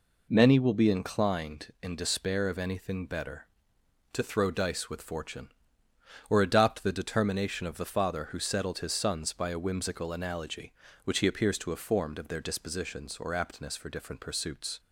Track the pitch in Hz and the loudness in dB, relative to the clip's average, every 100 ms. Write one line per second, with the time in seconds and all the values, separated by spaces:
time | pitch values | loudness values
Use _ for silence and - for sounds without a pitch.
0 | _ _ _ 107 123 135 127 107 110 92 | _ _ _ 8 10 10 6 6 6 4
1 | 90 - 104 90 78 76 - _ 92 82 | 0 0 2 0 -4 -10 -16 _ -8 -4
2 | 87 - 95 98 98 92 92 92 - 95 | -2 -2 0 0 0 -2 -4 -4 -4 -6
3 | 87 85 71 - - _ _ _ _ _ | -4 -6 -6 -10 -16 _ _ _ _ _
4 | _ - - - 95 82 92 82 - 78 | _ -6 -2 2 2 2 0 -2 -6 -10
5 | - 80 76 - - _ _ _ _ _ | -8 -8 -8 -12 -14 _ _ _ _ _
6 | - - - 107 95 107 110 - 101 90 | -20 -20 2 4 6 6 6 4 -4 -2
7 | 90 113 104 95 98 - 87 78 85 104 | -2 2 2 0 -2 -4 -6 -6 -4 0
8 | 95 80 76 90 - 101 95 87 85 - | 0 -2 -6 -6 -2 -2 -2 -4 -4 0
9 | 110 82 78 - 87 85 92 92 92 - | 0 -2 -6 -4 -4 -2 -2 -2 -4 -4
10 | 82 85 90 87 78 - - _ - - | -6 -4 -4 -6 -6 -10 -12 _ -20 -10
11 | - - 98 - 107 - - 80 - 107 | -4 2 2 4 0 2 -4 -6 0 0
12 | 78 80 78 82 - - 80 87 82 71 | 0 -8 -8 -6 -6 -8 -6 -6 -6 -8
13 | 73 - 82 87 85 - 73 - - 76 | -12 -8 -4 -4 -4 -6 -10 -8 -8 -10
14 | - 67 - - 85 71 - - _ | -10 -12 -6 -6 -6 -6 -10 -10 _